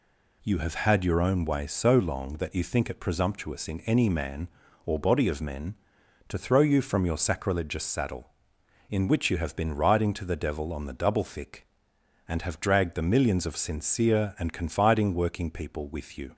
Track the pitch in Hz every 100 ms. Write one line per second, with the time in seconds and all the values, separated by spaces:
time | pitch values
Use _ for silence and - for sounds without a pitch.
0 | _ _ _ _ - 90 82 - - 104
1 | 90 82 90 95 78 73 73 - 113 131
2 | 87 67 67 73 90 90 87 120 117 -
3 | - 85 92 101 85 67 - 78 - 120
4 | 113 80 69 69 87 _ _ _ - 78
5 | 92 131 107 71 76 69 80 107 _ _
6 | _ _ _ 95 - 127 151 143 - 98
7 | 90 80 - 87 104 87 78 78 - -
8 | 69 65 - _ _ _ _ _ _ 98
9 | 95 151 - 82 80 - 80 73 80 107
10 | 104 98 90 82 78 76 80 78 71 65
11 | 92 110 92 - 69 - _ _ _ _
12 | _ _ - 85 82 78 101 98 90 85
13 | 82 120 123 92 80 - - 76 - -
14 | 113 107 104 - 85 - 85 - 107 110
15 | 101 87 85 - 82 - 76 78 73 76
16 | - - 67